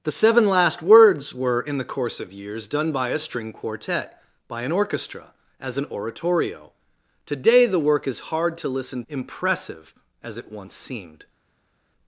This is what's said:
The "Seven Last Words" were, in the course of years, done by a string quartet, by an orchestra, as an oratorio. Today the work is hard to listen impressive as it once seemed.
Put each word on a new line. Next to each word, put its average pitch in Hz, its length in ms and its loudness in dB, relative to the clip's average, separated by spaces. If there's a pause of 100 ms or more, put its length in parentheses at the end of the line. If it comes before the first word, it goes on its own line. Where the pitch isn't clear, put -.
The 160 80 -2
"Seven 220 360 4
Last 185 340 2
Words" 190 500 8
were, 123 300 0
in 143 160 -4
the 131 60 -4
course 127 360 -4
of 95 140 -10
years, 104 340 -10
done 156 240 -2
by 127 180 -2
a 143 100 -2
string 113 340 -6
quartet, 117 640 -6 (300)
by 117 160 -8
an 131 80 -4
orchestra, 160 640 -4 (260)
as 131 180 -6
an 139 140 -2
oratorio. 110 800 -4 (560)
Today 226 400 4
the 190 100 0
work 147 300 2
is - 240 -6
hard 165 260 -2
to - 100 -4
listen 131 400 -4
impressive 131 840 -6 (280)
as 113 140 -10
it - 160 -12
once 98 240 -8
seemed. 87 480 -6 (840)